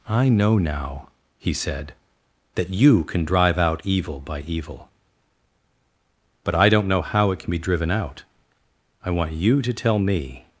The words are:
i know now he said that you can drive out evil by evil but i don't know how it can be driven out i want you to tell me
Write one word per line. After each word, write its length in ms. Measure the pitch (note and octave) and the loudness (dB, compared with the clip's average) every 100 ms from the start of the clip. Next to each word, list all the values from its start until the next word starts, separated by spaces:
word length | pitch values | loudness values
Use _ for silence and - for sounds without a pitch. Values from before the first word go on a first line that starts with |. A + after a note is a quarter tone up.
| - | -2
i 220 | A2+ C3 | 0 4
know 280 | G#2+ G#2 A2 | 4 4 2
now 520 | E2 D2 C#2 C#2 - _ _ _ | 0 -4 -6 -10 -14 _ _ _
he 160 | F2+ | -6
said 400 | D#2 - C#2 C#2 - _ _ _ _ _ | -4 -6 -8 -10 -18 _ _ _ _ _
that 140 | - F2+ | -6 -4
you 320 | F#2 C#3+ G#2 | 4 6 4
can 220 | D#2+ F2 | 2 -4
drive 320 | D#2+ F#2 F2+ E2+ | 0 2 2 2
out 240 | E2+ D#2+ | 0 -2
evil 360 | G2 F#2+ E2+ C#2 | -2 -2 -2 -10
by 220 | C#2 D2 | -8 -10
evil 480 | D2+ E2 D2+ - - _ _ _ _ _ _ _ _ _ _ _ _ _ _ _ | -6 -8 -8 -14 -18 _ _ _ _ _ _ _ _ _ _ _ _ _ _ _
but 120 | - | -2
i 140 | F2 G#2 | 4 4
don't 180 | G#2+ G2 | 4 2
know 140 | F#2+ | -2
how 300 | - G#2+ G#2 | 0 0 0
it 80 | F#2+ | 0
can 120 | - | -4
be 60 | F2 | -4
driven 340 | F#2 F2 E2 | 0 0 0
out 320 | G#2 D2+ - - _ _ _ _ _ _ _ | -2 -4 -12 -20 _ _ _ _ _ _ _
i 60 | F#2 | -4
want 240 | F2 D#2+ | -2 -2
you 280 | D#2+ G2 C#3 | 0 0 0
to 100 | B2 | -2
tell 240 | A2+ A#2 G#2+ | -2 0 0
me 500 | G2 F#2 C2+ C2 _ _ | 0 -2 -6 -14 _ _